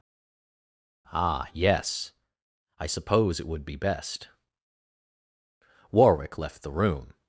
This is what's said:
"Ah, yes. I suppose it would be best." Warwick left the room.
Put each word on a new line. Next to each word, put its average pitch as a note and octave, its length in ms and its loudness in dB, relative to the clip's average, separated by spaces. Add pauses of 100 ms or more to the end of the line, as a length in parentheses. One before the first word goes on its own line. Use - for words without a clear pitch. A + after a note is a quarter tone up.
(1120)
"Ah, E2 400 -2
yes. - 600 0 (680)
I D2+ 80 -6
suppose G2+ 520 0
it D#2 80 -8
would D#2+ 160 -6
be D2 120 -10
best." - 540 -6 (1600)
Warwick G2+ 480 4
left D#2 240 -10
the D2 80 -8
room. D#2 420 0 (160)